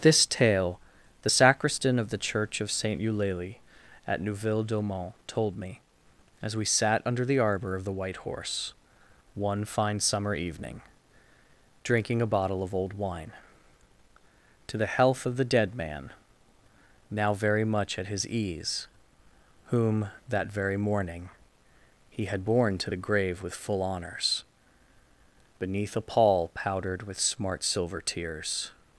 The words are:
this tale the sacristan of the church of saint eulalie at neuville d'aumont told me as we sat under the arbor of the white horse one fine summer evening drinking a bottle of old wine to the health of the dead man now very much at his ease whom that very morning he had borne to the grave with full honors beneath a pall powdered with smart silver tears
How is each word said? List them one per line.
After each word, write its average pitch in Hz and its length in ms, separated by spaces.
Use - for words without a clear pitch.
this 156 240
tale 95 540
the 107 60
sacristan 131 720
of 107 100
the 113 80
church - 440
of 104 100
saint 104 300
eulalie 101 560
at 98 140
neuville 107 420
d'aumont 104 480
told 104 320
me 92 220
as 107 140
we 110 80
sat 107 420
under 120 200
the 135 140
arbor 101 360
of 95 80
the 98 80
white 95 240
horse - 560
one 101 300
fine 104 340
summer 101 340
evening 78 460
drinking 117 380
a 117 60
bottle 95 360
of 92 100
old 95 240
wine 87 360
to - 80
the 110 80
health 131 400
of 123 100
the 131 80
dead 113 320
man 76 360
now 104 220
very 104 320
much 107 340
at 95 80
his 98 180
ease 95 600
whom 110 400
that 98 180
very 98 300
morning 98 460
he - 160
had 95 220
borne 110 320
to 104 140
the 104 80
grave 92 480
with 90 100
full 101 260
honors 92 640
beneath 98 340
a 110 80
pall 95 500
powdered 95 540
with 98 140
smart - 420
silver 87 420
tears - 680